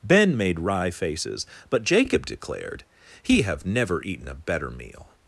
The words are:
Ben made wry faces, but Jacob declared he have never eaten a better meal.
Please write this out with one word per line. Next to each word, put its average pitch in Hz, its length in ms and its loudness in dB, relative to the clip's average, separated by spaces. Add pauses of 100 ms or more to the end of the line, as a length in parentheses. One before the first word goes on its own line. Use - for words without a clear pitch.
Ben 185 320 6
made 92 240 2
wry 90 320 0
faces, - 540 -6 (240)
but 113 140 2
Jacob 220 420 2
declared - 600 -10 (380)
he 240 200 4
have 82 220 -4
never 92 380 0
eaten 65 260 -8
a 67 80 -10
better 71 360 -4
meal. - 380 -16 (180)